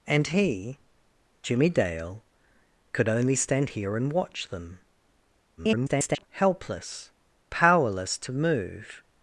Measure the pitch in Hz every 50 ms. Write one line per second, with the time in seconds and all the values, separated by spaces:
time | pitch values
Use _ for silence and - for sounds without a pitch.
0 | _ - 147 151 143 - 156 196 208 175 113 92 95 117 135 _ _ _ _ _
1 | _ _ _ _ _ _ _ _ - - 120 120 147 180 165 131 104 87 82 82
2 | 82 85 98 110 _ _ _ _ _ _ _ _ _ _ _ _ _ _ - -
3 | 113 110 110 120 123 127 135 127 - - 139 135 143 - - 110 101 98 104 113
4 | 127 143 147 180 180 - - - - - - 90 87 85 90 92 _ _ _ _
5 | _ _ _ _ _ _ _ _ _ _ _ - 82 220 110 113 131 139 - 139
6 | - - 151 - - _ - - 196 196 175 - - - 101 82 - - - -
7 | - - _ _ _ _ _ _ _ _ - - 170 170 180 175 139 110 98 92
8 | 95 - - - - - 127 135 156 170 160 117 92 87 90 92 - - - -
9 | _ _ _ _